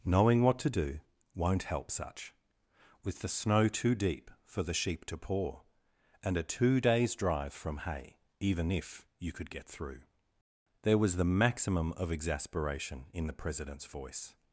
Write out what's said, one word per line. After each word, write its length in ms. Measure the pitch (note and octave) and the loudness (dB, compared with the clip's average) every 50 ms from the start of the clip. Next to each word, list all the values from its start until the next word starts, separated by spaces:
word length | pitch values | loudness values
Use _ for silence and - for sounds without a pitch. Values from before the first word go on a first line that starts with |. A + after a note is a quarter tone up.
| - | 2
"Knowing 380 | E2+ F2+ F#2+ G#2 A#2 A#2+ A#2+ | 4 4 6 6 6 6 6
what 160 | B2 B2+ B2+ B2+ | 6 4 4 2
to 100 | - D3+ | -2 -2
do 300 | A#2 G2 D#2 C#2 C#2 D2+ - _ _ _ _ _ _ | 0 0 -2 -2 -4 -8 -12 _ _ _ _ _ _
won't 280 | F#2 E2 F2 F#2+ F2+ - | 0 2 2 2 0 0
help 280 | - F2 D2 C2+ - | -2 -4 -4 -4 -6
such, 420 | - - C#2 B1 - - - - _ _ _ _ _ _ _ _ _ _ - - _ _ - | -8 -8 -8 -10 -10 -14 -16 -16 _ _ _ _ _ _ _ _ _ _ -20 -20 _ _ -6
with 160 | G2+ - - | -6 -6 -4
the 80 | - | -6
snow 400 | F#2+ - - - A2 G#2 G#2+ G#2+ | -6 -4 -2 2 4 6 6 6
too 260 | G#2+ - - - A#2+ B2 | 4 2 2 2 2 2
deep 380 | G2+ G2+ F#2 D2+ - - - - _ _ | 2 2 0 0 -2 -8 -20 -20 _ _
for 200 | _ - G#2 E2+ | _ -6 -4 -2
the 100 | D#2+ F2+ | -2 -2
sheep 320 | - - F#2+ E2 - - | -2 -2 -2 -4 -6 -6
to 120 | - E2 | -10 -10
paw, 440 | D2+ - - G2 G2 F#2+ C#2+ - - _ _ _ _ _ _ _ _ _ _ _ _ - | -10 -4 -4 -2 -2 -2 -4 -6 -10 _ _ _ _ _ _ _ _ _ _ _ _ -4
and 140 | G2 F2+ | -2 -2
a 60 | E2+ D#2+ | -2 -2
two 380 | - - - B2 B2+ C3 C3 | -4 0 2 4 4 4 4
days' 340 | A#2+ A#2+ A#2 A#2 A#2+ A2+ - | 4 4 4 4 4 0 0
drive 380 | - G2+ F2+ D#2+ C#2+ C#2+ C#2+ - | 0 0 2 2 0 -2 -6 -10
from 240 | - - D#2+ D2+ | -8 -6 -6 -6
hay, 420 | C#2 - F2+ D#2 C#2 - - _ _ _ _ _ _ | -4 -6 -6 -6 -6 -10 -14 _ _ _ _ _ _
even 320 | G2 G2+ F#2+ E2 E2 E2+ | 0 0 0 2 0 0
if 340 | F#2+ E2 - - - - - _ _ _ | 0 -2 -4 -6 -16 -18 -20 _ _ _
you 140 | F2+ E2 - | -8 -8 -6
could 160 | - D#2+ - | -8 -12 -10
get 180 | - C#2+ - | -10 -14 -14
through." 360 | - - - E2 C#2 C2 C2 - _ _ _ _ _ _ _ _ _ _ _ _ _ _ _ - | -14 -12 -10 -10 -10 -10 -12 -18 _ _ _ _ _ _ _ _ _ _ _ _ _ _ _ 2
There 140 | G#2+ G#2+ | 4 4
was 200 | G#2+ G#2+ G2 F2 | 4 4 2 2
the 80 | F2+ F2 | 2 2
maximum 680 | F2 F2+ G2 A2+ A#2+ A#2 - - G#2 F#2+ E2+ D#2+ D#2+ - | 4 4 4 4 2 2 -2 -2 0 0 0 0 -2 -2
of 180 | - F2+ E2 | -4 -4 -4
exasperation 960 | E2 D#2 D#2+ E2 D2+ D2+ - - - E2+ D2+ D2 C#2+ C#2 - - D2+ C2 C2 - | -4 -4 -2 -2 -4 -4 -6 -6 -4 -4 -2 -2 -4 -4 -8 -10 -10 -12 -14 -10
in 160 | - E2+ D#2+ | -6 -4 -4
the 60 | D#2 D2 | -4 -6
president's 520 | - - E2 D2 - D2+ C#2+ C#2+ C#2+ - | -6 -6 -6 -6 -6 -8 -10 -10 -12 -14
voice. 520 | - - C#2+ C2+ B1+ - - - - _ _ _ _ | -12 -12 -12 -12 -10 -12 -14 -14 -14 _ _ _ _